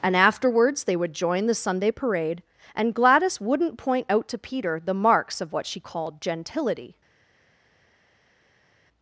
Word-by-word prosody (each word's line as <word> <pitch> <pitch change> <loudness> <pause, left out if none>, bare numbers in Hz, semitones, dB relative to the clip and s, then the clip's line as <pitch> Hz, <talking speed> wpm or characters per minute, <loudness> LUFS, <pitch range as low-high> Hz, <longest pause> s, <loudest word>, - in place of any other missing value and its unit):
And 185 0 +1
afterwards 235 +7 +4
they 190 - 0
would 175 -2 -3
join 175 +5 -1
the 230 - +2
Sunday 205 -1 0
parade, 175 - -3 0.3
and 225 +2 0
Gladys 270 +10 +5
wouldn't 295 +11 -1
point 255 -2 -2
out 215 +3 +1
to 240 - -6
Peter 175 -12 -5
the 190 - -2
marks 220 +1 +2
of 180 - -7
what - - -4
she 195 - -7
called 160 -3 -9
"gentility." 180 - -5
210 Hz, 145 wpm, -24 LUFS, 175-250 Hz, 0.3 s, Gladys